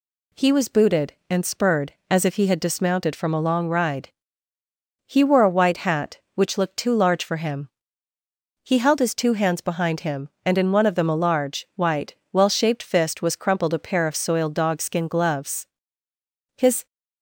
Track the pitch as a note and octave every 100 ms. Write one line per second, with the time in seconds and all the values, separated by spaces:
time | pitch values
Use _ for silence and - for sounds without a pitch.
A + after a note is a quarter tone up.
0 | _ _ _ - C4+ C#4+ B3 G#3+ G#3+ E3+
1 | C#3+ _ _ F3+ F3 - G3 D#3 C#3+ _
2 | _ F#3 F#3 F#3+ F#3+ F3 E3+ - F3+ F3+
3 | E3 - E3 D#3+ D#3+ E3+ E3+ E3+ E3 C#3
4 | - _ _ _ _ _ _ _ _ _
5 | _ C4+ C#4 C#4 G3+ F3+ F3+ F3+ F#3+ D#3
6 | - - _ - F#3+ - F#3+ - B3 A3+
7 | F3+ F3 - D#3+ D#3+ C#3 C#3+ _ _ _
8 | _ _ _ _ _ _ - B3+ B3+ D4
9 | A#3+ - A#3+ G#3+ G3 F3 - E3+ E3+ D#3+
10 | E3 C#3 C#3+ _ F3+ F#3 F#3 G3+ A3 F3
11 | E3 D#3 F3 D#3+ C#3+ - - - F3 D3+
12 | - _ _ F#3 G3+ - A3 A#3 - F3+
13 | D#3+ - E3+ - - F#3+ E3 D#3+ - F#3
14 | D#3+ - - E3 D#3 D3+ D#3+ D#3 - F3
15 | E3 E3+ E3+ C#3+ C#3+ - - _ _ _
16 | _ _ _ _ _ _ B3+ - - _
17 | _ _